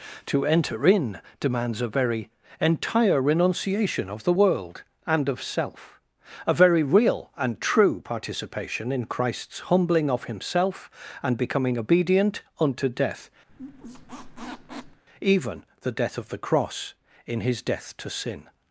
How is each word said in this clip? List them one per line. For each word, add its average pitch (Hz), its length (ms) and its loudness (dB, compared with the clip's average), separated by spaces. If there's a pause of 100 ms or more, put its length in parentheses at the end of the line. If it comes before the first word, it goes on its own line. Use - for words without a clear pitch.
(260)
To 139 180 2
enter 151 420 2
in 151 320 4 (200)
demands 120 420 0
a 123 60 0
very 117 420 0 (300)
entire 165 640 2
renunciation 175 880 0
of 110 140 -8
the 175 100 4
world 160 520 2 (240)
and 156 220 2
of 123 120 -4
self, - 580 -6 (480)
a 175 60 2
very 170 300 6
real 147 540 2
and 120 220 -2
true 170 420 2
participation 110 920 -6
in 127 140 -2
Christ's - 560 -4
humbling 170 500 2
of 123 140 -2
Himself 180 680 -4 (320)
and 123 140 0
becoming 127 400 0
obedient 180 680 2 (160)
unto 139 300 0
death, - 420 -4 (1900)
even 139 440 0 (180)
the 123 100 -2
death 113 260 -2
of 110 120 -10
the 101 80 -6
cross, - 560 -2 (320)
in 117 160 -4
His 117 200 -2
death - 360 -4
to 107 120 -12
sin. - 380 -8 (220)